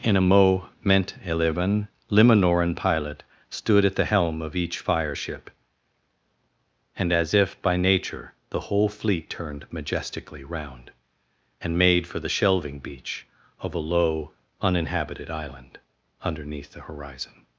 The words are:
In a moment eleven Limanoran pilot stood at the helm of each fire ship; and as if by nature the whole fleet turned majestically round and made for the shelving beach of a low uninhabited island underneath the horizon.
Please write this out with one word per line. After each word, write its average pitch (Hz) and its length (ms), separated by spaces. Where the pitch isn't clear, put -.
In 107 120
a 95 60
moment 95 920
eleven 87 640
Limanoran 92 680
pilot 78 460
stood 101 340
at 95 100
the 90 100
helm 85 360
of 78 140
each 90 240
fire 80 360
ship; - 360
and 87 160
as 85 220
if 101 280
by 90 140
nature 90 560
the 85 120
whole 104 260
fleet 98 400
turned 73 420
majestically 78 720
round 69 500
and 85 180
made 90 300
for - 100
the 78 120
shelving 78 500
beach - 480
of 85 140
a 87 40
low 80 540
uninhabited 78 680
island 69 500
underneath 76 500
the - 100
horizon. 71 640